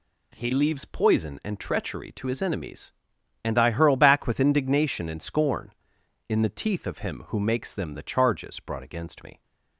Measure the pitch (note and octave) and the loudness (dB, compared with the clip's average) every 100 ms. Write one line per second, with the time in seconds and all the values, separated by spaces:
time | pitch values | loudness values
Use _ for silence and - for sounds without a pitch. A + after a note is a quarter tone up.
0 | _ _ _ - A#2+ C3 D3+ D3 - - | _ _ _ -8 -2 2 2 0 -8 0
1 | G#3+ C#3+ D#2+ C#2+ - G2+ - - - E2+ | 4 4 0 -6 -6 -6 -4 -4 -4 -10
2 | A1+ - C3 C3 F#3+ G#2+ B1+ G1+ - _ | -10 -8 -6 -4 -2 -4 -6 -12 -16 _
3 | _ _ _ _ A2+ A2 A#2+ A2 D3+ C3 | _ _ _ _ 0 2 2 4 4 6
4 | C#3+ C#3+ - A2+ C#3 C#3+ C3 C#3+ D#3 - | 6 6 2 2 4 4 2 2 0 -2
5 | E2 D#2+ - - D3+ D#2+ G#1 _ _ _ | -4 -4 -2 0 0 0 -6 _ _ _
6 | _ _ - G#2+ A2 - A3 G3 - - | _ _ -2 0 2 0 -2 -2 -4 -4
7 | G2 B1+ - G#2+ G#2 A#2 - - E2 C#2+ | -6 -6 -4 -2 0 -2 -4 -6 -6 -6
8 | - - B2+ F2+ - - - C#2 C2 E2 | -4 2 2 0 -8 -12 -8 -8 -8 -8
9 | E2+ - - - _ _ _ | -8 -10 -16 -18 _ _ _